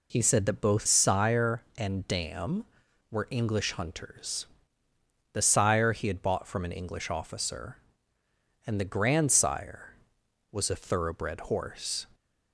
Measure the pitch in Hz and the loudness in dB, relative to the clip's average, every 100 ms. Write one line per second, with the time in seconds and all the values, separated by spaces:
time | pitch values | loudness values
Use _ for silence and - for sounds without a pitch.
0 | _ 127 - 117 98 95 107 104 - - | _ 2 4 4 2 0 2 2 4 4
1 | - 98 107 120 117 117 _ - 98 98 | 4 4 4 4 2 0 _ -6 -4 -4
2 | - 92 80 85 92 190 - _ _ _ | -2 -2 -2 -6 -4 -4 -6 _ _ _
3 | _ 110 101 117 117 107 - - 85 - | _ -6 -2 -2 0 0 -2 -4 -8 -8
4 | - - - - - _ _ _ _ _ | -14 -14 -8 -8 -10 _ _ _ _ _
5 | _ _ _ 110 - - 104 110 113 110 | _ _ _ 0 4 6 6 6 4 0
6 | 107 95 95 92 - 98 87 90 90 85 | -4 -2 -2 -2 -2 -6 -6 -8 -8 -8
7 | - 82 - - - - 62 - _ _ | -6 -6 -6 -6 -6 -6 -12 -14 _ _
8 | _ _ _ _ _ _ - 104 98 101 | _ _ _ _ _ _ -6 -4 -2 2
9 | 110 156 147 - 71 69 - - - - | 4 4 4 4 2 -2 -8 -16 -20 -20
10 | _ _ _ _ _ 104 - 92 - 95 | _ _ _ _ _ -4 -4 -4 -2 -2
11 | 82 82 78 85 - 101 - - - - | -2 -4 -6 -6 -4 -4 -4 -10 -8 -8
12 | - _ _ _ _ | -10 _ _ _ _